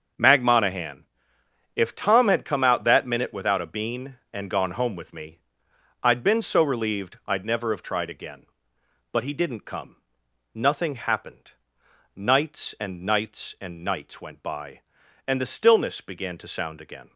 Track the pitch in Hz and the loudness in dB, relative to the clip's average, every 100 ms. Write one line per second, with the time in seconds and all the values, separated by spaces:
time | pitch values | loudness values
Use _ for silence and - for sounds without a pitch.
0 | _ - 117 139 123 120 101 92 80 69 | _ 2 4 6 6 4 4 -2 -8 -12
1 | _ _ _ _ _ _ _ - 113 - | _ _ _ _ _ _ _ -2 -2 0
2 | - 226 233 170 - 139 131 120 110 127 | 4 6 6 2 0 2 4 4 4 4
3 | 127 120 123 101 98 98 85 107 110 123 | 4 -2 -2 -2 0 0 -2 -6 -6 -6
4 | 135 127 _ 104 98 98 92 85 123 90 | -12 -16 _ -10 -2 0 0 0 -2 -4
5 | 80 80 78 - _ _ _ _ _ _ | -10 -12 -14 -16 _ _ _ _ _ _
6 | 120 123 131 226 - 175 151 120 110 101 | 2 2 2 0 2 2 2 2 0 -2
7 | 92 - - 98 104 113 113 101 - 92 | -6 -12 -4 -4 0 -2 -2 -4 -2 -4
8 | 85 73 80 71 _ _ _ _ _ _ | -4 -8 -14 -14 _ _ _ _ _ _
9 | _ 120 123 147 170 113 - 82 67 _ | _ -4 -4 -2 -4 -4 -8 -10 -10 _
10 | _ _ _ _ _ 113 131 151 165 127 | _ _ _ _ _ 0 0 2 -4 -4
11 | - 110 - - - _ _ _ _ _ | -2 -2 -4 -20 -20 _ _ _ _ _
12 | _ - 104 135 156 - - - 104 90 | _ -6 2 2 0 -10 -12 -8 -8 -6
13 | 95 107 110 - - - 92 85 92 85 | -2 -2 -2 -12 -14 -10 -12 -6 -4 -4
14 | 71 - 80 78 82 76 73 65 _ _ | -6 -14 -14 -10 -8 -8 -10 -16 _ _
15 | _ _ - 135 127 - 226 220 107 - | _ _ -4 -2 -2 2 4 6 2 -6
16 | - 92 92 85 85 - 82 78 78 69 | -12 -8 -6 -6 -8 -6 -6 -8 -14 -16
17 | 62 | -16